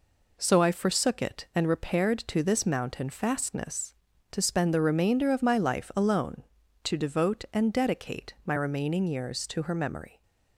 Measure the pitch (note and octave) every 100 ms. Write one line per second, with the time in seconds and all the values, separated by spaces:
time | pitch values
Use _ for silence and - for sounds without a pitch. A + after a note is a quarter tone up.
0 | _ _ _ _ - F#3 E3+ F3 F#3+ -
1 | B3+ - - - - F3 E3 E3 - F3
2 | G3 A3+ - E3+ D#3 A3 - C3+ B2 -
3 | C3+ - A3 C4 - - - - - _
4 | _ _ _ - - F#3 F3 D#3+ D#3 D#3
5 | F#3 B3 C#4 C4 B3 A#3+ D3+ B2 - -
6 | G#3 G3 - - - _ _ _ - D#3
7 | D3 D#3+ F3 G#3+ - G#3+ A3 A3+ B3+ -
8 | - - - - - D3 C#3+ C#3+ D3 F3
9 | F#3 C3+ B2 B2+ - - D#3 E3+ C#3+ D#2
10 | - - _ _ _